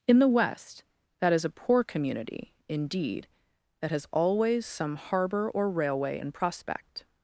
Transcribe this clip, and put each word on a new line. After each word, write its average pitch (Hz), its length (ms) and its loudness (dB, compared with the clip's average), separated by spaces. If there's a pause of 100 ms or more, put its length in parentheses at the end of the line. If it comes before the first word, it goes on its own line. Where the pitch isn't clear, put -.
In 247 120 8
the 269 80 6
West, - 560 0 (360)
that 175 140 4
is 165 120 2
a 160 40 0
poor 247 340 2
community, 131 720 -6 (120)
indeed, 147 600 -4 (540)
that 156 100 -4
has 147 200 -4
always 220 540 0
some 151 300 -4
harbor 190 540 -2
or 202 200 -2
railway 143 500 -2
in 143 140 -6
prospect. - 720 -6 (200)